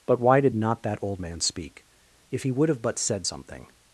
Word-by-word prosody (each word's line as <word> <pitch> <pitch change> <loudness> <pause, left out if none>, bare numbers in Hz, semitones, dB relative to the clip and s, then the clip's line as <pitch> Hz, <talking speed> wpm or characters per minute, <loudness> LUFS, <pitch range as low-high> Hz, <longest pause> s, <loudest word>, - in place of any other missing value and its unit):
But 125 -1 +3
why 130 +3 +6
did 135 -4 +3
not 110 +1 -1
that 105 -2 -4
old 100 -2 -5
man 85 -2 -10
speak? - - -3 0.5
If 130 - -5
he 135 - 0
would 150 +5 +2
have 135 -7 -1
but 115 -2 -3
said 90 -4 0
something!.... 70 -5 -6
115 Hz, 230 wpm, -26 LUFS, 100-130 Hz, 0.5 s, why